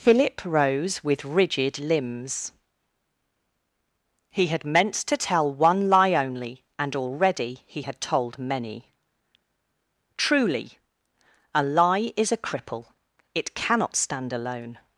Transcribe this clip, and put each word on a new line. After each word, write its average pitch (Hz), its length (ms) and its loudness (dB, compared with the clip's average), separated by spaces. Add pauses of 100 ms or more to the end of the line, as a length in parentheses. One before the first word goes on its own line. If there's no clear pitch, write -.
Philip 247 420 4
rose 151 580 0
with 143 200 0
rigid 139 540 0
limbs. 131 760 -4 (1800)
He 185 160 0
had 156 180 -4
meant 170 300 2
to - 200 0
tell 156 380 0
one 175 380 4
lie 190 240 6
only, 127 480 -2 (160)
and 143 160 -4
already 131 720 0
he 147 160 -10
had 135 180 -10
told 123 400 -2
many. 120 540 -6 (1200)
Truly 208 640 0 (760)
"a 147 120 2
lie 175 500 2
is 220 160 0
a 226 60 0
cripple;" - 480 -8 (500)
it - 200 -6
cannot - 420 -2
stand 131 340 -6
alone. 120 480 -8 (200)